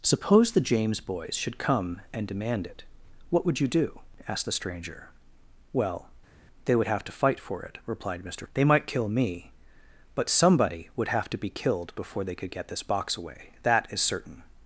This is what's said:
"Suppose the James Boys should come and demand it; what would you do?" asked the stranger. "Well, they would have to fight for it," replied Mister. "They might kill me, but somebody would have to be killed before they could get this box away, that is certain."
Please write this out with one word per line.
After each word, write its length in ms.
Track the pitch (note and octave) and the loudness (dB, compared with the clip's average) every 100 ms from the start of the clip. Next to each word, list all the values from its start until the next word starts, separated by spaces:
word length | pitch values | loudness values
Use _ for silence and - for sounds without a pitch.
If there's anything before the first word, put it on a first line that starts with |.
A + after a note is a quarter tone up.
"Suppose 500 | - C3+ - G#3 A#3 | 2 2 6 6 8
the 80 | - | 4
James 380 | B2+ A2+ A2 G#2+ | 4 2 2 -2
Boys 360 | - F2+ D#2+ | -4 -6 -6
should 240 | - - - | -4 -6 -4
come 420 | - B2 F2+ F2 - | 0 2 0 -6 -8
and 160 | A2+ G2+ | -6 -4
demand 380 | G2 A2 A2+ | -4 -2 -2
it; 200 | F2 - - - - - - | -4 -10 -18 -20 -20 -20 0
what 160 | E3+ | 2
would 140 | F#3 C3+ | 2 2
you 80 | C3+ | 2
do?" 340 | E3 C3+ - - - - | 2 0 -4 -20 -14 -8
asked 200 | F#2+ - | -6 -4
the 40 | |
stranger. 580 | - F#2 F2 F2 - - - - - - - - | -4 -4 -8 -10 -14 -18 -20 -20 -20 -20 -20 -4
"Well, 360 | C3+ G2+ F2 - - - - - - | -2 -2 -4 -12 -20 -20 -20 -20 -6
they 100 | - | 2
would 140 | A#2+ A2 | 2 4
have 160 | G#2 | 0
to 80 | - | -4
fight 280 | - C3+ B2+ | 0 0 0
for 220 | - F2+ | -6 -8
it," 160 | F2 - | -8 -12
replied 400 | - A2 G2+ F2+ | -8 -6 -6 -6
Mister. 220 | F#2+ - G2 | -8 -12 -4
"They 120 | - | 2
might 220 | C#3+ D3+ - | 6 6 2
kill 220 | C3 G#2+ | -2 0
me, 460 | A#2 A#2 F2 - - - - - - - | 0 0 -2 -12 -20 -20 -20 -20 -20 -8
but 140 | - - | -4 0
somebody 600 | - F3 E3 G2+ E2+ - | 4 6 6 4 0 -8
would 140 | - G#2+ | -4 -2
have 220 | A2+ - | -2 -2
to 80 | G2+ | -6
be 100 | G2+ | -6
killed 460 | - C3+ F#2 F2 | -2 -2 -2 -4
before 280 | - F#2+ G#2 | -10 -6 -6
they 120 | F#2+ | -6
could 160 | F2+ F#2 | -6 -8
get 180 | F2+ - | -8 -8
this 140 | F2+ | -10
box 340 | - G2+ - - | -2 -2 -2 -8
away, 360 | E2 - - - | -8 -14 -20 -4
that 280 | A#2+ A2+ - | 4 4 2
is 120 | G2+ | -4
certain." 400 | - F#2 - - - - | -2 -2 -8 -18 -20 -20